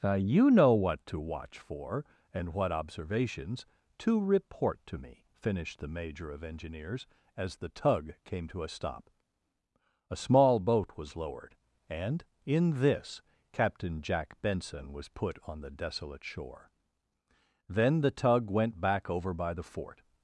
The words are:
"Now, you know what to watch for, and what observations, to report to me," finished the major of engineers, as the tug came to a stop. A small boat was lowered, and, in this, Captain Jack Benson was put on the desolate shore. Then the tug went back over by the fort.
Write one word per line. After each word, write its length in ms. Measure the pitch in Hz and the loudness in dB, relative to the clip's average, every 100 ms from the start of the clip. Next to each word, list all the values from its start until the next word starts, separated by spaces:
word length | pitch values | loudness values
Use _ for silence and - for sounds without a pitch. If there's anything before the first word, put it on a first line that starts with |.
"Now, 120 | 98 | 2
you 340 | 98 98 156 277 | 2 4 6 8
know 240 | 226 139 | 10 10
what 320 | 110 92 76 - | 8 4 -2 -6
to 120 | 80 | -6
watch 400 | 80 76 - - | -4 -6 -8 -18
for, 460 | - 73 71 120 - _ _ | -12 -10 -6 -6 -6 _ _
and 200 | 92 87 | -6 -4
what 180 | 87 92 | -2 0
observations, 960 | 80 78 - 80 107 123 - 76 123 - _ _ - | 0 -4 -10 -4 -2 -2 -4 -8 -8 -10 _ _ -4
to 200 | - 220 | 0 2
report 600 | 196 196 - - 120 - - | 2 0 0 -2 -2 -2 -10
to 100 | - | -12
me," 300 | 123 - _ | -12 -20 _
finished 460 | _ 113 95 87 - | _ -2 -2 -4 -8
the 80 | 76 | -8
major 420 | 82 82 76 80 | -6 -8 -8 -10
of 120 | 73 | -8
engineers, 640 | 80 80 80 80 78 127 - _ _ - | -10 -10 -10 -10 -8 -8 -10 _ _ -8
as 220 | 95 - | -8 -6
the 100 | 87 | -12
tug 460 | - 151 101 76 - | 0 2 2 -2 -16
came 240 | - 92 82 | -8 -8 -6
to 160 | 92 | -6
a 40 | 78 | -8
stop. 420 | - 80 57 _ _ _ _ _ _ _ _ _ _ _ | -6 -8 -8 _ _ _ _ _ _ _ _ _ _ _
A 60 | - | -10
small 440 | - 131 135 117 | 4 6 6 4
boat 380 | 92 117 92 - | 2 0 0 -10
was 180 | 76 82 | -12 -8
lowered, 400 | 78 60 - _ _ _ _ | -8 -8 -16 _ _ _ _
and, 340 | 80 98 165 - _ | -6 -4 -4 -8 _
in 360 | - 151 175 135 | -2 2 2 4
this, 400 | 139 131 - - _ _ _ | 2 2 -4 -16 _ _ _
Captain 480 | - 110 - 90 80 | 0 0 0 -6 -6
Jack 400 | 73 87 - - | -2 -2 -2 -4
Benson 500 | 107 92 - - 69 | -2 -2 -4 -12 -10
was 160 | 71 - | -12 -12
put 320 | - 98 - - | -6 -6 -6 -12
on 140 | 78 | -10
the 100 | 73 | -12
desolate 540 | 69 82 - 73 71 | -8 -6 -6 -10 -12
shore. 460 | - - 65 62 - _ _ _ _ _ _ _ _ _ - | -12 -12 -12 -14 -20 _ _ _ _ _ _ _ _ _ -4
Then 320 | 92 120 160 | 4 4 4
the 100 | 143 | 2
tug 400 | - 131 123 107 | 2 4 4 4
went 300 | 101 113 95 | 2 2 0
back 280 | 92 98 - | 0 0 0
over 240 | 87 90 | -4 -2
by 200 | 82 85 | -4 -4
the 100 | 85 | -4
fort. 380 | - - 71 - _ _ | -8 -10 -10 -14 _ _